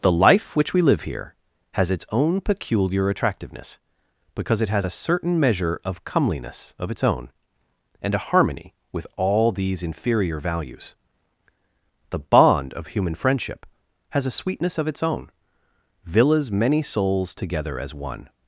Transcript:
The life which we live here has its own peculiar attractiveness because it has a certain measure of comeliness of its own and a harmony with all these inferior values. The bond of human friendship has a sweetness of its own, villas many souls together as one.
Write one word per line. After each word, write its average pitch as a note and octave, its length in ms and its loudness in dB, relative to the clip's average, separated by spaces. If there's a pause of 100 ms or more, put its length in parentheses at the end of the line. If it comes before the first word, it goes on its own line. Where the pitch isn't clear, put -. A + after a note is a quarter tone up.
The F#2+ 100 4
life F#2 440 4
which - 180 0
we F3+ 80 4
live B2+ 200 4
here A1 340 -10 (380)
has F2+ 180 0
its F#2 200 -2
own D#3+ 300 2
peculiar F#2+ 680 0
attractiveness - 680 -6 (560)
because G2+ 260 0
it G#2+ 100 0
has G2+ 180 0
a F2+ 60 -2
certain E3+ 500 -2
measure F2+ 440 0
of F#2 200 -6
comeliness F2 760 -2
of F2+ 100 -4
its A#2 140 -6
own C2 280 0 (720)
and G2+ 140 -2
a G2 100 -4
harmony A#2 500 0 (180)
with E2 240 -6
all G#2 340 2
these F#2+ 320 -2
inferior F2 560 -2
values. D2+ 560 -6 (1160)
The E2+ 100 -4
bond G#2+ 540 4
of - 140 -8
human F2 280 -2
friendship - 500 -2 (440)
has C3+ 140 0
a C3 60 -2
sweetness F3+ 480 -4
of D3 80 -2
its D3+ 160 -4
own, B2+ 280 -4 (760)
villas B2+ 480 2
many B2+ 280 2
souls G2 540 -2
together D2+ 460 -4
as C#2 120 -6
one. C2+ 360 -10 (200)